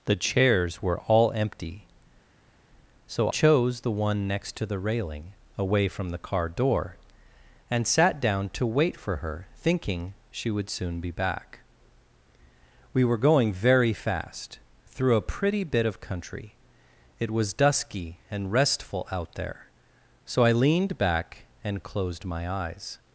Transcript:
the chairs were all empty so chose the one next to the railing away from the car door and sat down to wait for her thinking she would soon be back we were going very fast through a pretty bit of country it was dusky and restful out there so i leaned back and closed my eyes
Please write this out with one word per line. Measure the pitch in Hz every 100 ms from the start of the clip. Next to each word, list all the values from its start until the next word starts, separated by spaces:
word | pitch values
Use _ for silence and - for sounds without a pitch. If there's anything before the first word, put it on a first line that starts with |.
the | -
chairs | 101 - 131 131 101 87 -
were | 95 87
all | - 110 113
empty | 110 107 - 82 95 - - _ - _ _ _ _ _ - _ _ -
so | - 104
chose | - 156 147 123 123
the | 120
one | 104 104 104 98
next | 98 - -
to |
the | 101 98
railing | 101 117 87 76 85 - - -
away | 95 104 98
from | - 92
the | 85
car | - 95 82
door | 82 131 98 87 - - - - - - - _
and | 120
sat | 113 - 180 151
down | 120 98 98
to | -
wait | 120 120 170 -
for | - 82
her | 80 78 92 -
thinking | 160 175 - 87 87 - _
she | - 117
would | 104 98
soon | - 87 85
be | 87
back | 85 92 85 - - _ _ _ _ _ _ _ _ - _ - _ -
we | 131
were | 120 117
going | 135 156 110
very | 92 117 131 117
fast | 101 - 87 - - - - - - -
through | - 131 113
a | -
pretty | - 196 208
bit | 170 120
of | 113 -
country | - 90 - 90 107 _ _ _ _ _ _ _
it | 113
was | 113 104
dusky | - 143 143 - 101 85 85 _
and | 104 95
restful | 113 143 - - 92 -
out | 92 85
there | - 87 - - _ _ _ _ _
so | - -
i | 117
leaned | 117 139 170 190 165
back | 95 82 - - - _
and | 104 101
closed | - 107 92 85
my | 95 85 87
eyes | 95 85 95 - - _